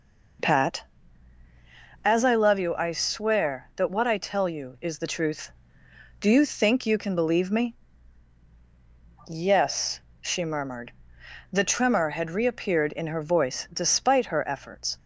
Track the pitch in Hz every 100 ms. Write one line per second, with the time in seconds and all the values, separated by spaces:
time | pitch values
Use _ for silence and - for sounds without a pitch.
0 | _ _ _ - - 143 143 - - _
1 | - - - - - - - - - -
2 | 202 226 254 226 208 196 175 - 170 160
3 | - - 214 214 156 131 - - 180 190
4 | 240 208 - 202 185 156 131 131 175 156
5 | 160 - 160 156 - - - - - -
6 | - - 202 247 294 - 214 254 220 214
7 | 202 175 160 170 185 220 240 - _ -
8 | - - _ _ - - - _ - -
9 | - - - 160 185 190 143 - - -
10 | - - - - 165 151 139 123 123 -
11 | - - - - - 185 202 - 247 214
12 | 156 147 165 180 240 240 - 165 151 -
13 | 160 160 151 175 131 - - - 170 -
14 | - 269 226 156 - 139 - 95 - -